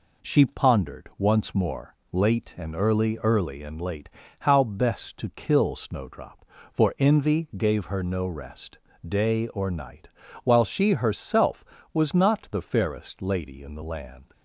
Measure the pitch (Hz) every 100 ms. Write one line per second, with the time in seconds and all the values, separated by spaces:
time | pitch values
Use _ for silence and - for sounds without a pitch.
0 | _ _ - 147 139 - 135 113 85 67
1 | - - 98 110 - 98 87 64 60 _
2 | _ 90 104 117 - - 85 82 107 107
3 | 110 110 110 113 80 69 73 80 90 80
4 | - - - _ 143 139 123 101 123 -
5 | - - 104 - - 147 92 69 - 76
6 | 65 - 65 - _ - - - 107 -
7 | 139 151 143 156 160 95 107 107 90 98
8 | 90 92 92 78 65 - - - _ _
9 | 85 101 110 113 113 101 98 85 62 -
10 | - _ - - - 120 113 - 202 139
11 | 113 - - 220 170 - - - _ 160
12 | 156 175 190 220 - 98 - 117 90 67
13 | - - 95 95 69 67 69 76 78 80
14 | 65 65 65 _